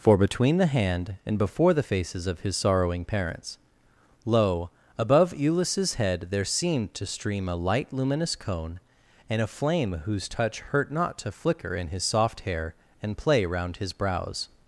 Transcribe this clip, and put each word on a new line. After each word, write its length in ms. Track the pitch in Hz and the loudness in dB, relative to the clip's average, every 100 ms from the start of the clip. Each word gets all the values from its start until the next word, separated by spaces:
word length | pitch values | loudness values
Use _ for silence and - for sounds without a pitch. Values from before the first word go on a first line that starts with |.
For, 160 | - 98 | 8 6
between 400 | 98 - 123 175 | 6 4 2 4
the 80 | |
hand 520 | 180 135 95 87 90 95 - | 2 2 2 0 -4 -8 -4
and 100 | 107 | 0
before 380 | 101 - 175 | 0 4 4
the 80 | 156 | 4
faces 440 | - 98 85 92 | 0 -2 -2 -4
of 140 | 87 87 | -4 -4
his 160 | 101 | -4
sorrowing 480 | - 104 95 90 87 | 0 2 4 2 -2
parents, 540 | 87 107 85 - - - _ _ _ _ _ _ | -4 -2 -4 -6 -12 -16 _ _ _ _ _ _
lo! 460 | - 113 101 87 85 _ _ - | 2 4 4 2 -4 _ _ -6
above 360 | 110 143 180 | 4 4 4
Iülus' 640 | 147 143 170 175 - 185 | 2 0 0 0 -2 -2
head 320 | - 98 87 90 | 0 0 0 -2
there 140 | 101 | -2
seemed 500 | 95 - 175 139 101 | -2 -2 0 0 -2
to 100 | - | -6
stream 440 | 101 - 107 101 92 | -10 -6 -4 -2 -2
a 80 | 87 | -2
light 360 | 90 113 - | 0 0 0
luminous 440 | 131 131 143 170 - | -2 -2 0 -2 -4
cone, 420 | - 85 82 87 _ _ _ _ - | -4 -4 -6 -12 _ _ _ _ -4
and 120 | 113 | -2
a 60 | 110 | -2
flame 560 | - 143 170 110 85 | -2 0 0 0 -2
whose 240 | 80 104 - | -2 -4 -4
touch 320 | - 113 - | -2 -2 -4
hurt 280 | - 143 - | -2 -2 0
not 280 | 147 175 - | -2 -4 -4
to 160 | - | -10
flicker 420 | - 160 160 90 | -4 -2 -2 -4
in 140 | 92 85 | -6 -4
his 160 | 92 | -4
soft 360 | - 110 113 - | 0 2 2 0
hair 340 | - 82 80 - _ _ | -4 -4 -4 -10 _ _
and 140 | 107 104 | -8 -4
play 280 | - 139 | 2 2
round 320 | 87 87 90 85 | 2 -2 -4 -6
his 140 | 95 | -8
brows. 580 | - 98 90 87 92 - _ | -4 -2 -2 -4 -8 -10 _